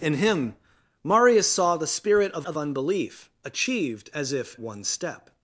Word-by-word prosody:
In 155 -2 0
him 155 - +1 0.5
Marius 225 0 +6
saw 175 -3 +3
the 160 - -4
spirit 200 +6 +2
of 160 -4 -9
of 155 +1 -7
unbelief, 145 +4 -4 0.2
achieved 125 - -3
as 145 -2 -4
if 130 -3 -6
one 110 -3 -12
step. - - -4
160 Hz, 155 wpm, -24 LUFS, 140-205 Hz, 0.5 s, Marius